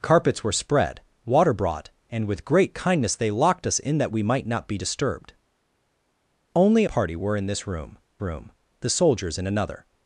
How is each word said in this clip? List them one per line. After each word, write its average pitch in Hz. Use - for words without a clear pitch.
Carpets 160
were 107
spread, 95
water 143
brought, 90
and 113
with 101
great 165
kindness 160
they 110
locked 147
us -
in 151
that 120
we 110
might 123
not 113
be 104
disturbed. -
Only 208
party 90
were 101
in 98
this 101
room 80
room, 85
the 123
soldiers 107
in 92
another. 101